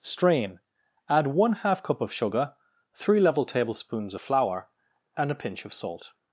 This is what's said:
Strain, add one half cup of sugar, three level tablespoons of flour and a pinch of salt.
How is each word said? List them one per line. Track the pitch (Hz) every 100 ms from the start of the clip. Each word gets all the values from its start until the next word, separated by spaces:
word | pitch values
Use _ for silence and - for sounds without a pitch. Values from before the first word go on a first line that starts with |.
Strain, | - - 180 156 101 92 _ _ _ _ -
add | 147 143
one | 147 226
half | 214 202 185
cup | - 139
of | 110
sugar, | - 110 110 143 _ _ _ _
three | - - 208
level | 180 143
tablespoons | 127 123 117 107 - 113 104
of | 98
flour | - 135 113 92 - _ _ _ _ -
and | 143
a | 139
pinch | 107 90
of | 104
salt. | - 101 85 - _ _